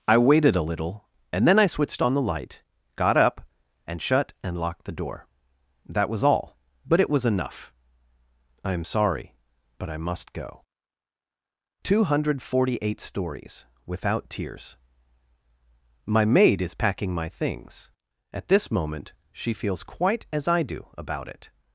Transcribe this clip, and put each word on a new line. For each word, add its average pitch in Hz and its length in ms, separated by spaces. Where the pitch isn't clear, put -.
I 110 100
waited 135 380
a 87 80
little, 82 420
and 104 160
then 196 120
I 208 80
switched - 340
on 127 140
the 139 140
light, 78 340
got 101 220
up, 123 280
and 85 140
shut 131 320
and 87 160
locked 85 280
the 82 140
door. 80 300
That 101 220
was 107 140
all, 131 340
but 165 140
it 180 100
was 135 160
enough. - 460
I 98 80
am 85 120
sorry, 92 540
but 78 120
I 78 80
must 85 340
go. - 320
Two 214 220
hundred 147 380
forty 131 280
eight 107 300
STORIES 78 680
WITHOUT 101 420
TEARS 64 480
My 107 220
maid 123 340
is 90 140
packing 98 400
my 82 140
things - 640
at - 140
this - 240
moment 78 420
she - 220
feels 98 300
quite 202 480
as 151 160
I 170 140
do 82 260
about 76 300
it." - 220